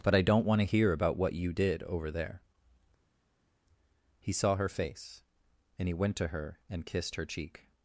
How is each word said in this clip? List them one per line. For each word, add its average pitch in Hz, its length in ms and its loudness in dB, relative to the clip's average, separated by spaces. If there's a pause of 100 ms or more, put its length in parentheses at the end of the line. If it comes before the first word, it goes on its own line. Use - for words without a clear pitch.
But 98 120 4
I 95 80 6
don't 107 240 4
want 107 140 4
to 101 40 4
hear 107 300 4
about 82 240 0
what 90 160 0
you 87 180 -2
did 90 320 0
over 80 260 -4
there." 82 320 -6 (1800)
He 101 100 -4
saw 98 240 2
her 98 140 0
face, - 520 -8 (560)
and 90 120 -2
he 87 40 -2
went 98 220 0
to 87 140 -2
her 78 400 -8
and 85 160 -8
kissed - 320 -6
her 80 80 -4
cheek. - 400 -12 (200)